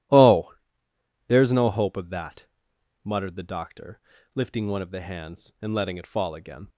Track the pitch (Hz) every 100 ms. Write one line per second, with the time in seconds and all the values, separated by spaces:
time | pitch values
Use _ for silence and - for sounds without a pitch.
0 | _ 139 127 92 - - _ _ _ _
1 | _ _ _ 123 131 127 120 107 101 101
2 | 87 90 80 - _ _ _ _ _ _
3 | 104 104 95 90 87 90 82 - - 110
4 | _ _ _ 135 123 120 104 101 92 92
5 | 90 87 80 90 - _ 107 107 92 90
6 | - 110 92 80 85 67 98